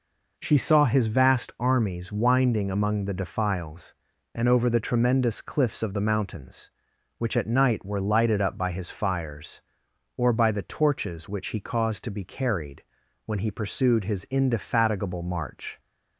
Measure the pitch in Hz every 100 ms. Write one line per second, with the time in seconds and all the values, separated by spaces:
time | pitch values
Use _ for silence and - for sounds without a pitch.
0 | _ _ _ _ - 147 - 156 139 131
1 | 110 117 131 127 - - 123 127 107 87
2 | 90 104 120 127 127 110 98 95 104 104
3 | 98 92 - - 104 92 80 80 - _
4 | _ _ _ - 120 123 120 113 - 117
5 | 123 131 123 - - - 120 - 107 101
6 | 107 107 101 78 67 - - _ _ _
7 | _ _ 117 123 90 123 135 110 95 101
8 | 98 107 117 104 98 98 92 87 87 -
9 | 101 90 80 73 - - _ _ _ _
10 | _ - 123 113 113 104 - - 151 139
11 | 98 85 90 101 - 107 - 117 113 107
12 | - 101 92 - 131 95 73 69 _ _
13 | _ _ - 104 107 - 104 - 127 117
14 | 98 98 - 135 135 117 - 120 113 104
15 | 95 90 87 87 76 - - - _ _
16 | _